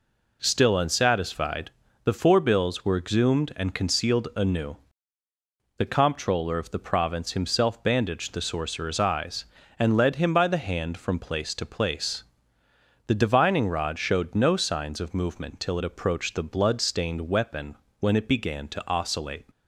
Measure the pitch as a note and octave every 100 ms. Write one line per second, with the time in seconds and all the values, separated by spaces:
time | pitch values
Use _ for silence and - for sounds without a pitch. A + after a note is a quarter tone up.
0 | _ _ _ _ - - B2 F#2+ E2+ -
1 | B2 A2+ F2 - D2+ D#2 G2 _ _ _
2 | - A2 E3 F#3+ C#3+ G2+ F2+ F2+ G2 F#2
3 | F2 G#2+ B2 C3+ D3 - F#2+ - F#2 -
4 | A#2 A#2+ A2+ - F#2+ F2 D2 D2 _ _
5 | _ _ _ _ _ _ _ _ G#2 -
6 | C#3+ C#3+ - F2+ E2 E2 E2 E2 - F#2
7 | E2 E2+ E2+ F#2+ F2 - A#2 - A2 B2+
8 | G2 D#2+ - F2 - E2+ D#2+ - E2 D#2+
9 | G2+ D#2 E2+ - - - - _ A2+ A2
10 | C3 C3 E3+ E3 F3+ F3 F#2+ F2 E2 F2
11 | - F2+ - D#2 D2+ - - - G2+ D2
12 | - - - _ _ _ _ _ _ _
13 | - G#2+ A2 B2 E3+ F#3 G2+ D#2+ D2+ D#2
14 | - F#2+ E2+ G2+ C3+ F#3 - D#2+ D2+ D2+
15 | F2 F#2+ F2 - C#2+ - - F2 F2 -
16 | F#2+ E2+ - - D#2 F#2+ G2+ A#2 - -
17 | E2+ E2 E2 G2+ A#2 D2+ D2 - _ _
18 | G#2 G#2+ A2 B2+ F2+ D2 D2 - - F2
19 | E2+ - D2 C#2+ - _